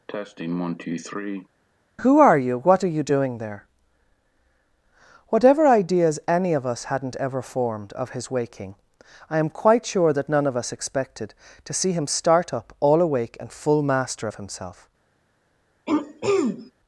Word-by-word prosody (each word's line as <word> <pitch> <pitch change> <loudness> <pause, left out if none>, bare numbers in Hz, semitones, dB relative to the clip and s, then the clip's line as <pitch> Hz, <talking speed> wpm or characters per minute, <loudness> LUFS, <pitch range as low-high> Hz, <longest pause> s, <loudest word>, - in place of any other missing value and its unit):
"Who 270 +5 +6
are 265 - +9
you? 125 -2 -2
What 185 +8 +5
are 190 - +1
you 155 -3 -3
doing 135 -4 -1
there?" 105 -3 -11 1.6
Whatever 265 +7 +6
ideas 180 - +3
any 170 0 +1
of 135 -3 -2
us 120 -1 -5
hadn't 135 -2 -5
ever 135 -1 -4
formed 115 -6 -5
of 130 -2 -8
his 125 -2 -10
waking, 115 -6 -7 0.5
I 160 - -1
am 155 0 0
quite 225 +6 +3
sure 180 -8 +2
that 140 +1 -3
none 145 -1 +1
of 135 -2 -2
us 120 - -4
expected 130 -2 -7 0.3
to - - -11
see 185 - +1
him 165 -5 -4
start 170 -1 +2
up 120 - -8
all 150 +4 +5
awake 125 -9 -1
and 115 - -14
full 150 0 0
master 130 -5 -2
of 105 - -7
himself. 95 -2 -13
140 Hz, 140 wpm, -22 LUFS, 125-175 Hz, 1.6 s, are